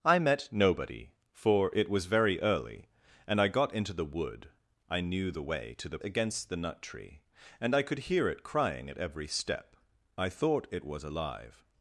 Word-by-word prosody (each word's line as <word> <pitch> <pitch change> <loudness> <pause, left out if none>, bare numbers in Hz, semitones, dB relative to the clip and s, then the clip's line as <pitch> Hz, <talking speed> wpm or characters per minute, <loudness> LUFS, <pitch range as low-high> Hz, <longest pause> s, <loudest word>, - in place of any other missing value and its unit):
"I 170 +1 +9
met 140 -4 +3
nobody, 95 - +2 0.2
for 105 -3 +4
it 105 - +4
was 100 -3 0
very 110 -2 +4
early, - - 0 0.4
and 105 0 +2
I 100 - +7
got 130 +6 +2
into 105 -2 -2
the - - -3
wood... 70 - -6 0.4
I 90 - +1
knew 90 +1 -2
the - - -7
way - - -5
to - - -7
the - - -8
against 110 +2 -2
the 90 -2 -5
nut 85 -1 -5
tree; 75 +1 -13 0.4
and 120 +3 0
I 140 - +7
could 140 0 -4
hear 185 -1 +3
it - - -7
crying 65 +3 0
at 70 - -11
every 75 -4 -5
step... 75 - -3 0.4
I 95 0 -1
thought 150 +11 +1
it 90 -4 -6
was 75 +1 -8
alive... 75 +1 -7
100 Hz, 195 wpm, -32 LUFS, 85-115 Hz, 0.4 s, I